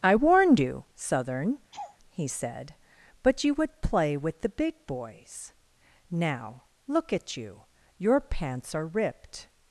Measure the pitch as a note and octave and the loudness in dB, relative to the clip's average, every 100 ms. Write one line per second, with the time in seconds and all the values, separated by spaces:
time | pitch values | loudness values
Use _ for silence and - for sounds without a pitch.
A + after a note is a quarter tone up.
0 | F#3 A3 D4 F#4 F#4+ A#3+ B2+ C3 - - | 6 6 8 8 8 6 4 -4 -14 -14
1 | - C#3 B2+ B2+ F3 D4 _ - F#5+ _ | -2 -2 0 -2 -2 -4 _ -14 -14 _
2 | _ - C#3 - A#2+ A#2+ C3+ - _ _ | _ -8 -6 -6 -8 -8 -14 -18 _ _
3 | - _ B3+ C4+ C#4+ C#4+ D#4 _ - G3 | -20 _ 0 2 0 0 -2 _ -2 0
4 | D3+ C#3+ D#3 - G#3 - D#4 - - B2+ | 0 0 -4 -4 -6 -2 -4 -6 -10 -10
5 | A2+ - - - - _ _ _ _ _ | -10 -16 -20 -18 -18 _ _ _ _ _
6 | _ E3+ E3 B2+ A2 B2+ _ _ - D#4 | _ -2 -2 -4 -8 -16 _ _ -2 -2
7 | D#4+ F3+ - - G#2+ F#2 _ _ _ _ | 0 -4 -4 -12 -12 -16 _ _ _ _
8 | G3 C#4 C#4 - D3 B2+ - D#3 D#3+ G3 | 2 2 2 -4 -2 -6 -8 -8 -4 -2
9 | F#3 - - - - _ _ | -4 -4 -20 -20 -20 _ _